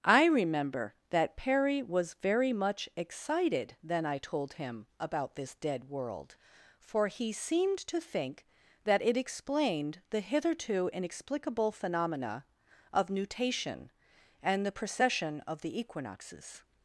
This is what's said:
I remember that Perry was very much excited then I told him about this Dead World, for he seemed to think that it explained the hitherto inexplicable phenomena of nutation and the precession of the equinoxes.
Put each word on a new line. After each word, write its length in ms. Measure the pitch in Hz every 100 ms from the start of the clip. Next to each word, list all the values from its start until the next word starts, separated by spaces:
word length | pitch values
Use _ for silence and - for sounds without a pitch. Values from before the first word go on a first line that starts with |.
I 220 | - 240
remember 680 | 330 294 170 151 143 131 104 _ _
that 260 | 170 160
Perry 480 | - 262 269 277 277
was 320 | 240 180 170
very 380 | - 196 226 262
much 360 | 220 196 202 -
excited 800 | - 170 - - 320 349 147 113 -
then 220 | 160 170
I 140 | 160 139
told 340 | - 156 139
him 340 | - 131 113 107 _
about 340 | 156 156 131
this 220 | - 135 -
Dead 320 | 151 131 131
World, 480 | 139 123 90 69 - _ - - _
for 300 | - 220 208
he 240 | - 226
seemed 460 | 202 - 330 381 392
to 200 | - 339
think 480 | - 190 135 147 _ _ _ _
that 160 | 214 202
it 160 | 226 240
explained 840 | 254 - - 285 277 160 147 156 _
the 100 | 214
hitherto 680 | 190 294 339 320 - 196 180
inexplicable 800 | 180 180 - - 285 - 233 214
phenomena 720 | - 185 170 170 151 120 113 - _ _ - _
of 180 | 190 190
nutation 800 | 196 196 - 254 247 - 76 - _ _ _ _ _
and 240 | - 196 202
the 60 |
precession 680 | - 214 - 247 - 156 151 -
of 140 | 156
the 180 | 165 -
equinoxes. 840 | - 160 123 92 - 71 - - _ _